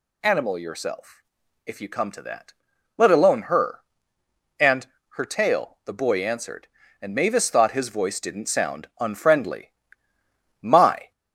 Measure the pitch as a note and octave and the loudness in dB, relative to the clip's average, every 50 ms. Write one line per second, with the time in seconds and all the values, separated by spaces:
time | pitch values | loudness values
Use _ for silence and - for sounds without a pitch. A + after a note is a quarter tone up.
0 | _ _ _ _ - G#3 G3 D#3+ B2+ G#2 F#2 F2 E2+ E2 D#2 - - E2+ - - | _ _ _ _ 0 0 0 0 0 -4 -6 -6 -8 -10 -12 -8 -8 -8 -10 -10
1 | _ - - _ _ _ _ _ _ _ _ _ _ - - - G#2+ G2 - B2 | _ -20 -20 _ _ _ _ _ _ _ _ _ _ -14 -12 -12 -14 -10 -6 -6
2 | A2 G2+ F2 - B1+ A#1 A1+ - _ - _ _ _ _ _ _ _ _ _ - | -6 -6 -8 -14 -14 -14 -14 -14 _ -20 _ _ _ _ _ _ _ _ _ 2
3 | A3+ G3+ F3 D3 F3 F#3+ D3 A2+ G2 - E3+ D3+ - - - _ _ _ _ _ | 4 6 6 6 6 4 4 2 -2 -2 0 0 0 -2 -6 _ _ _ _ _
4 | _ _ _ _ _ _ _ _ _ _ _ _ D3+ C#3 C3 C3 - _ _ _ | _ _ _ _ _ _ _ _ _ _ _ _ 2 2 2 2 -4 _ _ _
5 | _ _ - - C#3 _ - - G#3+ F3+ A2+ D2+ A#1 - _ _ _ - - - | _ _ -10 -10 -8 _ -4 -2 0 0 0 -2 -2 -8 _ _ _ -14 -8 -4
6 | C3+ B2 G#2 F#2 F#2 G#2+ A#2 A#2 - - - - _ _ _ _ _ _ _ _ | 0 0 0 0 0 -2 -4 -6 -8 -14 -14 -16 _ _ _ _ _ _ _ _
7 | - G2+ G2+ C3 E3+ G#3+ A#3 A#3 - - - B2+ A2+ G#2+ - C3 C3 A#2 G#2 G#2+ | -14 -6 -4 -2 -2 0 0 0 -2 2 4 4 4 4 2 -4 -6 -4 -4 -4
8 | F#2+ G2 G2+ - - F#2 E2+ G2+ A2+ - - - F#2 D2 C#2 D2+ D#2 _ _ _ | -4 -2 -4 -6 -10 -8 -10 -8 -8 -4 -2 -2 -2 -4 -6 -12 -16 _ _ _
9 | A#2+ A2 G#2 - - D#3+ D#3 D3 A2+ F2+ C2+ G#1+ - _ _ _ _ _ _ _ | -8 -8 -6 0 4 4 4 4 2 -6 -10 -12 -14 _ _ _ _ _ _ _
10 | _ _ _ _ _ _ _ _ _ _ _ _ - G#2+ C3+ F3 F3 G#2+ - - | _ _ _ _ _ _ _ _ _ _ _ _ 0 4 6 6 6 6 2 -2
11 | - _ _ _ _ _ | -12 _ _ _ _ _